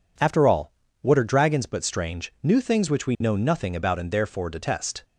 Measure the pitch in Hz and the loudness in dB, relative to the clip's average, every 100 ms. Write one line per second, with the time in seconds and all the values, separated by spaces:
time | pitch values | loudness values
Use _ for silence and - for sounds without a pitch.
0 | _ _ 151 165 135 82 73 _ _ _ | _ _ 0 4 4 4 -2 _ _ _
1 | 117 139 110 135 156 151 117 95 - - | 2 2 4 2 2 0 -2 -6 -4 -4
2 | 82 87 - _ 143 247 247 220 170 143 | -4 -6 -12 _ 2 2 2 0 0 -2
3 | - 120 113 101 120 165 95 87 92 87 | -2 -2 0 0 0 -2 -4 -2 -2 -2
4 | 87 104 107 - 87 82 - 107 - - | -2 -2 -2 -4 -6 -6 -6 -6 -6 -12
5 | _ | _